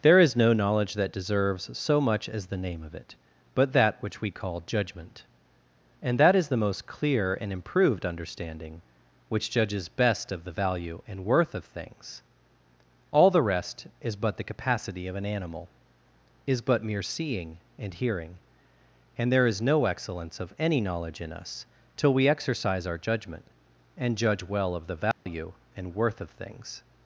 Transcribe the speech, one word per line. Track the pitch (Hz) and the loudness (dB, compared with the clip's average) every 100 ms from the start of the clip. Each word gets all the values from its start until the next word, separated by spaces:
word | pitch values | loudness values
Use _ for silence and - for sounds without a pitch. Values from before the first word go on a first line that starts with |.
There | 151 185 | 8 8
is | 160 | 8
no | 120 113 | 6 6
knowledge | 113 101 107 101 | 6 4 2 0
that | 104 95 | -2 -2
deserves | 98 95 101 98 95 - 120 | -2 -2 2 2 -2 -8 -8
so | - 147 | 0 2
much | 131 107 - | 2 0 -2
as | 104 92 | -8 -6
the | 95 | -6
name | 92 85 | -4 -6
of | 78 | -10
it, | 85 - - _ _ _ | -14 -16 -20 _ _ _
but | - 135 | 0 4
that | 131 110 - | 6 4 2
which | 104 - | -10 -4
we | 107 | -6
call | - 95 85 | -4 -6 -6
judgment. | 85 107 95 87 87 - - _ _ _ _ _ _ _ | -2 -2 -2 -8 -16 -18 -20 _ _ _ _ _ _ _
And | 135 123 | -2 6
that | 160 | 6
is | 190 156 | 6 2
the | 120 | 0
most | 104 95 - | 0 -2 -10
clear | - 151 127 95 95 | -4 0 2 0 -2
and | 101 | -4
improved | 92 - 185 180 98 | -6 -2 2 4 2
understanding, | 92 85 82 - 82 80 80 82 _ _ _ _ _ | -4 -6 -10 -8 -8 -8 -12 -14 _ _ _ _ _
which | 110 - | -4 0
judges | 120 107 104 85 | 0 2 -2 -6
best | - 123 107 - | 2 2 2 -4
of | 90 | -8
the | 87 | -8
value | 82 98 92 85 82 - | -2 -2 -2 -6 -10 -10
and | 95 | -8
worth | 95 139 165 | 0 2 2
of | - | -6
things; | - 87 80 - - - _ _ _ _ _ _ _ _ _ | -8 -12 -12 -16 -18 -20 _ _ _ _ _ _ _ _ _
all | 147 185 | 6 6
the | 175 | 6
rest | 110 90 - - - _ | 4 0 -2 -14 -18 _
is | 120 | -6
but | 101 110 - | -2 -2 -2
the | - | -8
capacity | - 131 117 - 90 | -6 -2 -2 -4 -8
of | 90 | -6
an | 95 | -4
animal, | 101 104 87 82 85 _ _ _ _ _ _ _ - | -4 -4 -6 -10 -12 _ _ _ _ _ _ _ -2
is | 127 | -2
but | 113 117 | 2 0
mere | 110 104 | 0 -4
seeing | 95 - 160 104 82 82 _ - | -4 -6 -4 -4 -6 -14 _ -10
and | 101 | -10
hearing. | - 123 95 80 90 _ _ _ _ _ _ _ - | -2 -2 -2 -6 -16 _ _ _ _ _ _ _ -2
And | 123 | 2
there | 131 | 4
is | 123 98 | 4 2
no | 120 151 | 2 4
excellence | 110 87 - 87 85 - | 2 -2 -6 -8 -8 -10
of | 90 - | -10 -2
any | 160 147 | 0 2
knowledge | 98 87 82 80 | 0 -2 -6 -8
in | 80 | -10
us, | 87 90 - - _ _ | -10 -12 -16 -18 _ _
till | - 147 | 0 2
we | 131 135 | 6 4
exercise | 151 - 120 104 95 87 | 2 -2 -2 0 0 -2
our | 85 | -4
judgment, | - 113 92 82 - _ _ _ _ | -2 -4 -4 -14 -16 _ _ _ _
and | - 123 107 | -6 -4 0
judge | 110 104 | 0 0
well | 90 101 95 | -2 -2 -2
of | 87 85 | -4 -6
the | |
value | 85 107 - 92 82 82 - _ - | -4 -2 -2 -6 -8 -10 -14 _ -10
and | 90 | -8
worth | 90 117 113 | -2 -2 -2
of | 85 | -14
things. | - - - - - _ _ | -12 -16 -14 -16 -18 _ _